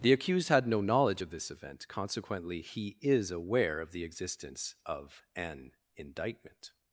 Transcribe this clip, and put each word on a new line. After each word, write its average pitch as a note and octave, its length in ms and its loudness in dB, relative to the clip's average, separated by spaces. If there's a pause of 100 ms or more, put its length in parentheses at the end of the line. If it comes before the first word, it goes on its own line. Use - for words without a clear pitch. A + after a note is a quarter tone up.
The A#2+ 120 8
accused F3+ 360 2
had C3 180 6
no A2+ 140 4
knowledge G#2+ 400 4
of F2 100 -6
this D#2+ 220 -8
event. C#2+ 380 -14
Consequently F#2 720 -6
he G2+ 400 -8
is B2+ 300 4
aware F2 500 0
of E2 100 -8
the F2 140 -6
existence - 800 -8
of C#2+ 380 -8 (120)
an D2 380 -8 (240)
Indictment. - 760 -10 (220)